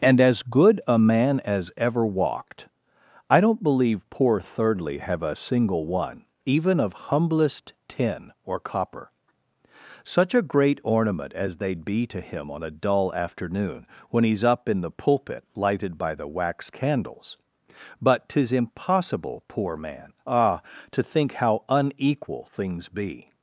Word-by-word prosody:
"And 130 -1 +7
as 125 -5 +6
good 150 - +6
a 120 -2 +5
man 115 +5 +5
as 95 -4 -2
ever 120 -1 +1
walked. 95 -3 -3 0.6
I - - +9
don't 220 +1 +3
believe 125 - +2
poor 115 -7 +2
Thirdly 95 -8 -2
have - - -4
a - - -3
single 110 -10 0
one, 90 +2 -4 0.2
even 160 +7 +3
of 95 -4 -3
humblest 155 0 +1 0.2
tin - - -3
or - - -5
copper. - - -6 1.0
Such 180 +1 +2
a 245 - +6
great 140 -4 +3
ornament 105 -11 0
as 95 -4 -5
they'd 95 -5 -5
be 115 +4 -1
to 95 -5 -8
him 75 -4 -10
on 75 +3 -10
a 80 - -7
dull 95 +4 0
afternoon, 90 +2 -5 0.2
when 115 0 +3
he's 110 0 +2
up 120 0 +3
in 95 - +1
the 85 - -5
pulpit 140 -1 -1
lighted 100 -4 -2
by - - -3
the - - -10
wax 85 +2 -5
candles! - - -4 0.6
But - - +3
'tis 130 -4 +1
impossible, 150 +10 -1
poor 80 - -4
man. 80 0 -12
Ah, - - +3 0.3
to - - +1
think 150 -4 0
how 110 -3 +1
unequal 140 +1 0
things 90 -3 -7
be." 100 -3 -9
110 Hz, 150 wpm, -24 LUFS, 95-135 Hz, 1.0 s, I